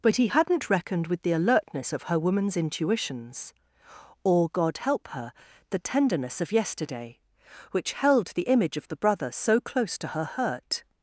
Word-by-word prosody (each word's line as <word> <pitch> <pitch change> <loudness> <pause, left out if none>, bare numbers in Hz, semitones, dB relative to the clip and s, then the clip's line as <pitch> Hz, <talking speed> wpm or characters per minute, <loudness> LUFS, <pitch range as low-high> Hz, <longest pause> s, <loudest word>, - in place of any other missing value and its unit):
But 225 -2 +5
he 250 -2 +4
hadn't 320 - +2
reckoned 180 -2 0
with 175 0 -3
the 175 - +1
alertness 165 - +1
of - - -4
her 170 -2 0
woman's 195 +3 0
intuitions, 155 - -3 0.7
or, 175 -3 +4
God 165 -2 0
help 280 +2 -1
her, - - -9 0.4
the 190 - -1
tenderness 175 - 0
of 175 +5 -3
yesterday, 140 - -2 0.5
which - - -1
held 275 -8 +4
the 175 +6 -4
image 220 -12 +3
of 150 - -8
the 160 - -7
brother 195 -9 +1
so 220 - +2
close 245 -8 -2
to - - -6
her 160 0 -3
hurt. 250 +10 -3
180 Hz, 170 wpm, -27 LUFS, 160-230 Hz, 0.7 s, But